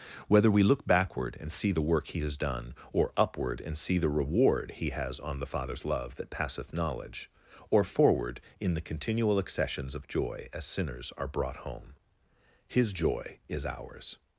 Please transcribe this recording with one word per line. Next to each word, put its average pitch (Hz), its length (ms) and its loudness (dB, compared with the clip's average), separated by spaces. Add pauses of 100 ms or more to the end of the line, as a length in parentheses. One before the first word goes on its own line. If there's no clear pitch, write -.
(260)
Whether 104 220 6
we 101 140 6
look 123 240 4
backward 90 520 2
and 76 120 -4
see - 200 4
the 82 100 2
work 78 260 2
He - 140 -4
has 73 160 -2
done, 62 360 -4 (200)
or 85 240 2
upward 67 420 0
and 78 180 -4
see 92 200 4
the 80 120 2
reward 76 640 2
He 73 200 -4
has 64 280 -6
on 71 200 -6
the 67 60 -4
Father's 67 380 -6
love 65 340 -4
that - 140 -10
passeth - 420 -6
knowledge, 71 580 -4 (400)
or 107 120 6
forward 69 580 2 (200)
in 92 140 0
the 80 60 0
continual 107 580 0
accessions 73 560 -2
of 71 140 -8
joy 60 460 -4
as 78 100 -4
sinners 62 540 -2
are 69 100 -4
brought 67 300 -2
home. 60 360 -10 (760)
His 117 240 2
joy 76 560 -2
is 69 180 -4
ours. - 540 -8 (180)